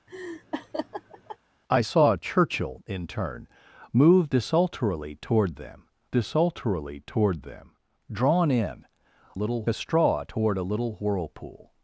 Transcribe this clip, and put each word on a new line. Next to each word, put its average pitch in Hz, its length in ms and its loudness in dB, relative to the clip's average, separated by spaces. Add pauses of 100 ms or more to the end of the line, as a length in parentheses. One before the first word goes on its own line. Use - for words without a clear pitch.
(1700)
I 123 140 4
saw 113 340 4
Churchill, - 720 -2
in 92 220 -6
turn, 73 400 -6 (440)
move 160 380 6
desultorily 107 880 0
toward 101 400 0
them 64 320 -16 (240)
desultorily 104 880 -2
toward 95 420 0
them, 58 340 -16 (340)
drawn 147 400 2
in, 98 360 0 (480)
little 107 340 -2
a 113 60 0
straw 117 520 0
toward 110 300 0
a 92 80 -2
little 107 300 -2
whirlpool. 92 800 -6 (100)